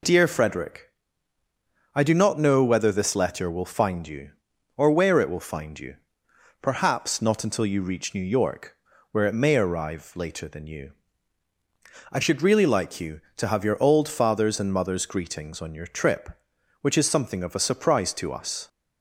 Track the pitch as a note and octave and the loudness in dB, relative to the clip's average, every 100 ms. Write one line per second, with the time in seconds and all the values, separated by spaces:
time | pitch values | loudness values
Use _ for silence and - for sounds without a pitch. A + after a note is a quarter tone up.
0 | - F3 E3+ - A2 F#2 D#2+ - _ _ | 4 4 4 2 0 0 -8 -12 _ _
1 | _ _ _ _ _ _ _ _ _ C#3+ | _ _ _ _ _ _ _ _ _ 0
2 | D3 E3 G3+ D3+ D3 C3+ B2+ A2+ G#2+ G2+ | 2 4 4 4 4 4 4 4 4 2
3 | G2+ G2+ F2+ - F2+ F2 F2+ - G#2 F2 | -2 0 -2 -2 -6 -4 -6 0 0 0
4 | D#2 C#2+ D2+ _ _ _ _ - D3+ D3+ | -10 -14 -16 _ _ _ _ 0 2 4
5 | F#3+ E3 D#2 F2 - D#2 D#2 C#2+ C2 - | 4 4 2 -4 -8 -10 -10 -14 -16 -16
6 | _ _ _ _ _ _ - B2+ F#3 B2 | _ _ _ _ _ _ -4 0 -2 -2
7 | - - A2 G#2+ A2 - G#2+ G2 F#2 F2+ | -6 -2 0 0 -4 -4 -2 -2 -4 -6
8 | - G2+ F#2 B2+ E2+ - - _ _ _ | -6 -6 -2 0 0 -4 -18 _ _ _
9 | _ A2 G#2 A2 D3 C#3 F#2+ E2+ D#2 D#2+ | _ 0 0 2 2 2 2 -2 -6 -8
10 | - F2 E2+ - D#2 D#2+ D#2 D#2 C#2 _ | -12 -8 -8 -8 -12 -12 -12 -12 -14 _
11 | _ _ _ _ _ _ _ _ - - | _ _ _ _ _ _ _ _ -20 -20
12 | - C3 D3 C#3 F3+ G#3+ F3 G2+ E2+ - | -6 -2 0 2 4 4 4 2 0 -8
13 | E2 D#2 _ - G#2+ G#2 G#2 G#2 C#3 D3+ | -10 -10 _ -8 -2 0 0 2 4 4
14 | D3 - A2+ G#2+ A2 G#2 G2 F#2 F2+ F#2 | 0 0 0 2 0 0 -2 -2 -2 -4
15 | - G2 E2+ - D#2 E2 D#2+ D#2 E2+ - | -4 -6 -6 -10 -12 -12 -12 -12 -12 -2
16 | D3 F2+ - - _ _ _ _ C#3+ D#3+ | 0 -2 -8 -20 _ _ _ _ 0 2
17 | C#3+ D#3+ A#2+ F#2+ F2 G2+ - B2+ - C3+ | 2 0 0 -6 -6 -4 -4 0 2 2
18 | F2+ - E2 B1+ - - - _ _ _ | 0 -6 -8 -8 -8 -10 -12 _ _ _